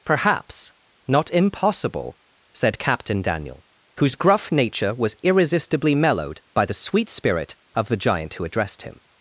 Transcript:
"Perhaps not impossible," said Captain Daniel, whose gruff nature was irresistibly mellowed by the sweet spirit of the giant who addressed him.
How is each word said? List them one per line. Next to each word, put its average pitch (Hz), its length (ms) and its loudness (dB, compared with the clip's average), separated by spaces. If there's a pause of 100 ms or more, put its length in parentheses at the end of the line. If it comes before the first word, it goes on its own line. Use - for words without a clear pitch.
"Perhaps - 680 -2 (340)
not 139 220 2
impossible," 175 880 0 (360)
said 110 260 0
Captain 117 420 -2
Daniel, 78 420 -6 (360)
whose 139 160 2
gruff 196 360 2
nature 113 440 0
was 117 280 0
irresistibly 160 720 2
mellowed 104 460 0 (140)
by 107 100 4
the 104 100 -2
sweet - 360 0
spirit 85 460 -2 (200)
of 110 120 0
the 113 100 0
giant 90 380 -2
who 90 100 -4
addressed 104 380 -4
him. - 160 -16 (220)